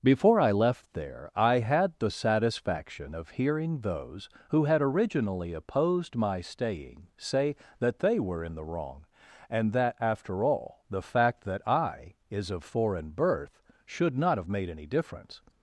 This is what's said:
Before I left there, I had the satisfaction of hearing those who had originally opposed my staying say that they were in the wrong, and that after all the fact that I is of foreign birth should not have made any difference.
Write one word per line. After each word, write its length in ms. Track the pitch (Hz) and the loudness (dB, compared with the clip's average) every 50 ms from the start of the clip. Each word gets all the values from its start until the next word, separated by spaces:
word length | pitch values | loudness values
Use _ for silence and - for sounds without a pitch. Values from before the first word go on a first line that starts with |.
| - | 8
Before 360 | 127 135 - - 208 233 214 | 6 6 8 6 6 6 8
I 120 | 156 110 | 6 4
left 420 | 101 101 110 120 127 - - _ - | 6 4 4 2 2 -2 -8 _ -8
there, 360 | - 76 69 62 60 - - _ | -8 -8 -8 -10 -12 -14 -6 _
I 240 | - 110 117 123 123 | 2 4 4 4 4
had 340 | 113 113 143 165 196 190 160 _ | 2 2 2 2 2 0 0 _
the 100 | 117 104 | -2 -2
satisfaction 1040 | - - - 113 110 110 110 117 - - _ 101 90 78 71 - - - 73 73 78 | -2 0 0 2 2 4 2 0 0 -2 _ -2 -2 -2 -4 -12 -12 -12 -10 -8 -8
of 180 | 82 82 - | -10 -10 -8
hearing 500 | - - 127 143 151 156 160 165 165 139 | -4 -2 -2 0 0 -2 -2 -4 -4 -4
those 480 | 110 104 85 76 65 60 76 101 - - _ - - _ | -2 -4 -4 -4 -6 -8 -12 -14 -14 -16 _ -20 -8 _
who 140 | - 156 151 | 2 2 4
had 180 | 143 160 151 | 4 2 2
originally 720 | 147 135 131 185 233 214 - 151 113 101 95 90 87 85 82 | 2 2 2 0 0 0 0 0 0 0 -2 -4 -4 -6 -6
opposed 640 | 80 - - - 135 156 175 180 180 165 - - | -8 -10 -2 0 2 2 2 2 0 -2 -4 -2
my 240 | 120 110 101 95 90 | 0 0 0 0 -4
staying 720 | 87 - - - 123 113 98 76 69 64 - 78 85 - _ | -6 -10 -8 -4 -4 -4 -4 -6 -10 -14 -16 -20 -20 -20 _
say 400 | _ - - - 135 143 147 143 _ - - - _ | _ -8 -2 0 0 0 0 -4 _ -14 -20 -6 _
that 180 | 120 120 123 _ | 0 0 0 _
they 180 | - 202 240 | 0 0 2
were 280 | 214 117 92 87 82 82 | 0 0 -2 -4 -4 -4
in 100 | 85 82 | -6 -8
the 80 | 78 78 | -8 -8
wrong, 440 | 78 85 85 76 67 67 71 78 _ _ _ - - - - - _ | -6 -6 -6 -6 -8 -12 -16 -20 _ _ _ -20 -20 -20 -20 -10 _
and 240 | 113 113 110 110 104 | -2 0 0 2 2
that 240 | 127 127 120 - _ | 2 0 0 -2 _
after 460 | 117 113 110 - - - 95 92 110 | -2 -2 -2 -2 -4 -6 -4 0 2
all 400 | 143 143 - - - - _ _ _ | 0 0 0 -4 -12 -18 _ _ _
the 140 | - 95 - | -6 -6 -6
fact 400 | - - 123 117 120 120 _ - | 0 2 4 4 4 2 _ -6
that 180 | 101 95 101 - | -6 -6 -4 0
I 480 | 107 127 160 165 101 - 60 - - - _ _ _ | 0 0 0 0 -2 -6 -10 -18 -20 -20 _ _ _
is 180 | 104 101 98 90 | -6 -6 -4 -4
of 140 | 98 85 - | -6 -8 -8
foreign 480 | - - 117 113 107 95 85 78 78 | -4 -2 0 0 0 0 -2 -6 -8
birth 500 | 78 107 156 180 123 76 71 - _ _ _ _ _ _ _ | -4 -2 0 0 0 -2 -6 -12 _ _ _ _ _ _ _
should 320 | - - - 170 165 127 | -18 -4 -2 -2 0 0
not 200 | 127 160 180 156 | 0 2 2 0
have 100 | 104 85 | 0 -2
made 220 | 87 101 101 95 87 | -2 -2 -2 -2 -4
any 180 | 80 76 76 | -6 -10 -10
difference. 540 | 76 123 156 165 - - - - - - - _ - _ _ | -2 -2 -2 -2 -4 -10 -16 -16 -18 -20 -20 _ -20 _ _